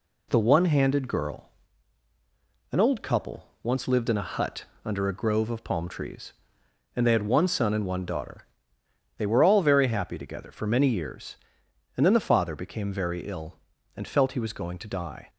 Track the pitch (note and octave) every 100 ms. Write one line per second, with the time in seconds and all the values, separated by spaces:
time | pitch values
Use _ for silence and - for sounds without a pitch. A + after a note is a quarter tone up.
0 | _ _ _ A#2+ G#2+ D3 F3+ C#3+ C3+ C#3+
1 | B2+ F2 D2 - - _ _ _ _ _
2 | _ _ _ _ _ _ _ C#3+ A#3 B3
3 | - A2+ - - - _ A2+ C3 - B2+
4 | A#2 G#2+ F#2+ - F#2 - - _ A2+ G2
5 | G2 F#2+ A2+ G#2+ A2 A#2 - F2 F2 -
6 | C2 G1+ - _ _ _ _ _ _ -
7 | A#2+ A2+ G#2 C3 F3+ - A2 G#2+ G2 F#2
8 | F2 D#2+ B1 - _ _ _ _ _ _
9 | _ _ G#2 A#2 E3+ G#3+ D#3 C#3+ C3 A2
10 | F2+ E2 C#2 - C#2 - G#2 A#2+ C#3 G#2
11 | C#2+ - - - _ _ _ _ _ -
12 | D#3 A3 - A2+ E2+ D#2+ F#2 A2+ G2+ F#2+
13 | F2+ F2 - F2+ D#2 - _ _ _ -
14 | A2 C#3+ C3+ C3 A2 - F2 F2+ G#2 F#2
15 | E2+ A1+ -